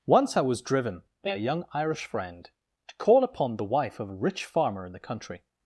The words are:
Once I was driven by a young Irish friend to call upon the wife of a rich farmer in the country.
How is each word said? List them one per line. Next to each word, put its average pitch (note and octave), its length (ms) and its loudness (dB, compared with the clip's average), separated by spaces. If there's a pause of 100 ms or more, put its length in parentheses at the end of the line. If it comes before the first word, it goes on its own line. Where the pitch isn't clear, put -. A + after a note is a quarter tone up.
Once B3 280 4
I F#3 60 4
was B2+ 220 0
driven A#2+ 400 -2 (180)
by C#3 120 -4
a G#2 120 -6
young D#3+ 180 -2 (100)
Irish D#3 340 -4
friend F2 420 -8 (380)
to - 80 -20
call B3+ 280 6
upon C3 340 -2
the G#2+ 80 -2
wife A#2 340 -2
of G#2 100 -6
a G2 60 -10
rich C3+ 300 -2
farmer A2 420 0
in F2+ 60 -12
the - 60 -14
country. - 440 -10 (220)